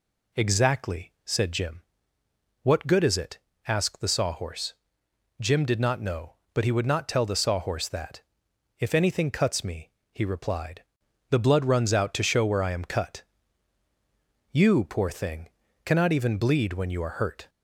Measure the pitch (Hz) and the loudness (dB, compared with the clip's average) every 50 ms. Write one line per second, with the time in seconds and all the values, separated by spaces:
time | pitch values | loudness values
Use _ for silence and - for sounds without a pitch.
0 | _ _ _ _ _ _ _ - 110 101 98 98 127 127 139 - - - 87 87 | _ _ _ _ _ _ _ -2 0 2 4 4 4 4 2 0 -4 -6 -6 -6
1 | 87 _ _ _ _ - - - 104 87 87 - 92 80 80 82 _ _ _ _ | -8 _ _ _ _ -6 -2 -2 -2 -2 -2 -4 -6 -6 -8 -16 _ _ _ _
2 | _ _ _ _ _ _ _ _ _ _ _ _ _ 127 151 165 - 135 175 196 | _ _ _ _ _ _ _ _ _ _ _ _ _ 2 2 2 4 2 2 4
3 | 180 127 92 95 82 - - - _ _ _ _ _ - 110 104 - - - _ | 4 2 0 0 -4 -8 -14 -20 _ _ _ _ _ -2 -2 0 -2 -4 -6 _
4 | - 98 - - 104 87 85 - 90 82 - - - - - _ _ _ _ _ | -4 -2 0 0 0 -2 -2 -6 -10 -10 -8 -10 -10 -10 -12 _ _ _ _ _
5 | _ _ _ _ _ _ _ - 117 101 139 151 151 123 120 110 123 123 123 107 | _ _ _ _ _ _ _ -6 0 2 2 2 2 0 0 0 0 -2 -2 -2
6 | 110 98 85 80 87 85 _ _ _ _ _ 120 110 123 117 117 117 123 147 165 | -4 -6 -6 -6 -8 -14 _ _ _ _ _ 0 0 2 2 2 2 0 -2 -2
7 | 156 - - 131 120 104 101 - - 120 104 92 - 98 85 80 - - - 87 | -2 -2 0 0 0 0 0 -2 0 0 0 0 -2 -4 -4 -4 -6 -6 -6 -10
8 | 80 - - - _ _ _ _ _ _ _ _ _ _ _ _ 123 - - 156 | -10 -10 -16 -20 _ _ _ _ _ _ _ _ _ _ _ _ -2 0 2 2
9 | 175 190 - - 160 143 - - 147 127 - - - 95 85 80 78 _ _ _ | 2 2 0 0 -2 -2 0 0 0 0 0 -4 -6 -6 -10 -10 -14 _ _ _
10 | _ _ _ - 110 95 95 87 - - 92 80 82 80 85 - _ _ _ _ | _ _ _ -4 -4 -4 -4 -4 -4 -4 -4 -4 -6 -10 -14 -18 _ _ _ _
11 | _ _ _ _ _ _ 135 123 107 131 143 151 135 127 127 123 120 101 110 104 | _ _ _ _ _ _ 0 2 4 4 4 4 4 2 2 2 2 2 2 2
12 | 98 98 - - 110 - - 123 113 107 101 98 95 92 90 87 87 - - 117 | 2 0 -2 -2 -2 0 2 2 2 2 0 0 0 0 -2 -4 -6 -2 -2 -2
13 | 92 - - - _ _ _ _ _ _ _ _ _ _ _ _ _ _ _ _ | -2 -4 -10 -20 _ _ _ _ _ _ _ _ _ _ _ _ _ _ _ _
14 | _ _ _ _ _ _ _ _ _ _ - 139 190 220 202 135 98 - - 117 | _ _ _ _ _ _ _ _ _ _ 2 4 6 6 6 4 2 0 -2 -2
15 | 98 87 - - 104 87 78 80 82 - _ _ _ _ _ _ _ - 160 165 | -2 -2 -2 -4 -6 -6 -6 -8 -12 -16 _ _ _ _ _ _ _ 0 2 2
16 | 175 175 165 143 120 120 110 98 113 120 151 151 113 95 87 92 95 90 90 87 | 4 2 2 2 2 0 0 2 2 2 2 2 0 -2 -2 -4 -4 -2 -2 -4
17 | 82 82 - - 110 92 - - - _ _ _ | -4 -6 -2 -2 -2 -2 -2 -10 -20 _ _ _